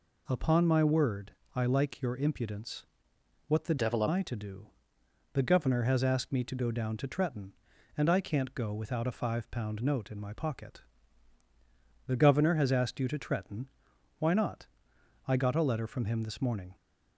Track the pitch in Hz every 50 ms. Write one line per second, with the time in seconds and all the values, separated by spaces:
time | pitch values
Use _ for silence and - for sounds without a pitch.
0 | _ _ _ _ _ - 131 - - - 160 170 175 170 160 160 156 151 151 160
1 | 151 120 101 101 98 95 - _ _ _ _ 127 123 123 127 139 147 139 - -
2 | 127 120 123 120 139 151 143 - 120 98 104 101 113 - - - - _ _ _
3 | _ _ _ _ _ _ _ _ _ _ 151 156 - - 165 135 113 110 117 110
4 | 104 107 170 190 185 - 123 104 104 101 95 98 101 - _ _ _ _ _ _
5 | _ _ _ _ _ _ _ 139 131 123 180 180 - 135 127 123 113 120 131 123
6 | 127 131 131 127 - _ 135 127 127 - 135 127 127 120 113 117 113 110 110 107
7 | - 131 - - 190 156 127 107 98 95 - _ _ _ _ _ _ _ - -
8 | 151 156 175 196 185 - 160 143 131 127 - - 117 104 104 107 110 - 127 117
9 | 117 123 - - 131 117 117 117 110 _ - 123 110 107 107 107 120 143 147 123
10 | 101 - 107 101 104 101 104 - - 156 143 - - 104 _ - - _ _ _
11 | _ _ _ _ _ - - _ _ _ _ _ _ _ _ _ _ _ _ _
12 | _ - 131 117 151 147 135 147 147 160 175 156 147 123 131 127 127 123 - -
13 | 131 120 151 143 - - 139 101 - - 101 107 135 - _ _ _ _ _ _
14 | _ _ _ _ 156 160 175 214 208 101 95 _ - _ _ _ _ _ _ _
15 | _ _ _ _ _ - 131 127 131 127 123 160 160 135 117 110 113 - - 131
16 | 113 104 117 113 110 110 - - 135 123 117 101 92 90 - _ _ _ _ _
17 | _ _ _